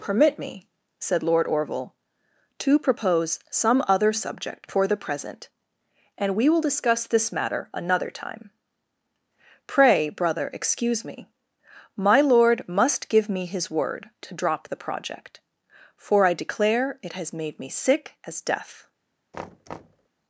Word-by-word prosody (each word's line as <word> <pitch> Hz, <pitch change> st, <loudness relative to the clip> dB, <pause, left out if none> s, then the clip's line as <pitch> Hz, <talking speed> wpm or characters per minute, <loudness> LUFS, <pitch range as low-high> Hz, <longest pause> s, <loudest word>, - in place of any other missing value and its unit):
"Permit 290 Hz, +9 st, +3 dB
me," 190 Hz, -, -10 dB, 0.3 s
said 175 Hz, -3 st, -1 dB
Lord 165 Hz, 0 st, +2 dB
Orville, 155 Hz, 0 st, -3 dB, 0.6 s
"to 285 Hz, +2 st, +3 dB
propose 185 Hz, -, 0 dB
some 240 Hz, +4 st, +3 dB
other 195 Hz, +3 st, +4 dB
subject 220 Hz, 0 st, -7 dB
for 195 Hz, -1 st, +2 dB
the 210 Hz, +1 st, 0 dB
present, 145 Hz, -7 st, -8 dB, 0.7 s
and 195 Hz, -1 st, -1 dB
we 240 Hz, +8 st, +3 dB
will 330 Hz, +1 st, +3 dB
discuss 255 Hz, -6 st, +1 dB
this 225 Hz, -1 st, +1 dB
matter -, -, -4 dB
another 180 Hz, +1 st, -1 dB
time." 220 Hz, -1 st, -12 dB, 1.2 s
"Pray, 260 Hz, -, +5 dB
brother, 165 Hz, +1 st, -2 dB
excuse 235 Hz, -2 st, -1 dB
me; -, -, -13 dB, 0.7 s
my 200 Hz, +6 st, +5 dB
Lord 235 Hz, -4 st, +5 dB
must 205 Hz, +10 st, +1 dB
give 220 Hz, -1 st, +3 dB
me 185 Hz, -2 st, -3 dB
his 180 Hz, -1 st, -5 dB
word 155 Hz, -, -4 dB
to -, -, -14 dB
drop -, -, -3 dB
the -, -, -9 dB
project, -, -, -9 dB, 0.6 s
for 205 Hz, -2 st, +3 dB
I 180 Hz, -, +4 dB
declare 235 Hz, -, -1 dB
it 175 Hz, -, -10 dB
has 175 Hz, -4 st, -7 dB
made 155 Hz, -2 st, -8 dB
me 135 Hz, -, -10 dB
sick 280 Hz, +4 st, 0 dB
as -, -, -8 dB
death." -, -, -6 dB
210 Hz, 135 wpm, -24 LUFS, 180-240 Hz, 1.2 s, Pray